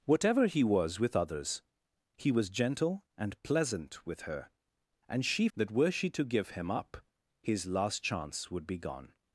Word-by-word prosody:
Whatever 215 - +6
he 155 -8 +3
was 100 -5 +3
with 120 +1 +1
others, 75 -5 -1 0.6
he 145 - +2
was 115 -6 +2
gentle 140 - 0
and 105 -1 -5
pleasant 125 - -1
with - - -7
her, - - -7 0.6
and 125 +2 -1
she 215 - +4
that 110 -1 0
were 135 +10 +5
she 185 +1 0
to 150 - 0
give 115 -7 0
him 90 -2 -6
up - - -4 0.4
his 105 -5 0
last 95 +2 0
chance - - -3
would 90 -3 -6
be 90 +1 -4
gone. 70 -7 -9
115 Hz, 175 wpm, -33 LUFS, 95-155 Hz, 0.6 s, Whatever